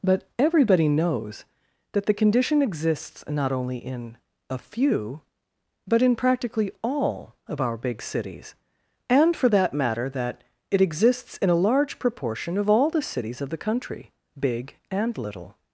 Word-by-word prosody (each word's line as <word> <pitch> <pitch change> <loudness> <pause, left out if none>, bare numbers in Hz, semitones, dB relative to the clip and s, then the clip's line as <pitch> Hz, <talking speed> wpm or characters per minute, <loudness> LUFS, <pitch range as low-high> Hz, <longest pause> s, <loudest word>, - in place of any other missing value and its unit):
But 185 0 +2
everybody 255 - +5
knows 145 -9 -1 0.5
that 205 -1 0
the 210 - +4
condition 245 +8 +3
exists 160 - -2
not 145 -3 -1
only 125 -1 -2
in 120 -2 -9 0.3
"a 130 - -3
few," 155 - -1 0.7
but 230 0 +3
in 250 -1 +5
practically 240 -4 0
all, 275 +4 -2
of 150 -2 -5
our 120 -3 -1
big 120 0 -5
cities; - - -7 0.5
and 310 +7 +6
for 250 -6 +3
that 195 -6 +3
matter 125 -3 -1
that 125 -2 -5 0.3
it 195 -1 +3
exists 220 +9 +2
in 190 - +1
a 170 - +5
large 260 +11 +2
proportion 170 - -3
of 205 0 0
all 255 +9 +5
the 315 -2 0
cities 125 - -5
of 140 - -4
the 165 - -5
country, 230 +4 -4 0.3
big 130 -1 -3
and 220 +4 -1
little. 100 -3 -8
180 Hz, 155 wpm, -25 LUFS, -, 0.7 s, and